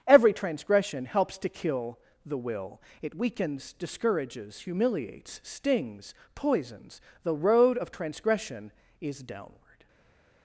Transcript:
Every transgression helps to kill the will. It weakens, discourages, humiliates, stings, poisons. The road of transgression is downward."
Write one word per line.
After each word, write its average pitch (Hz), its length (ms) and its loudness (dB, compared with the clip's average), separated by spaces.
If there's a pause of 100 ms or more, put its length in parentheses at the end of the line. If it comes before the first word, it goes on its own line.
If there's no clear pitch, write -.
Every 240 260 10
transgression 170 720 0
helps 190 340 0
to 180 100 -4
kill 123 500 -4 (260)
the 143 120 -4
will. 110 440 -6 (200)
It 156 160 -8
weakens, 160 580 -4
discourages, 139 880 -4
humiliates, 185 840 -4
stings, 147 720 -4 (200)
poisons. 147 680 -4 (220)
The 165 120 -2
road 233 440 4
of 196 160 -6
transgression 151 800 -4 (280)
is 143 220 -6
downward." - 640 -16 (600)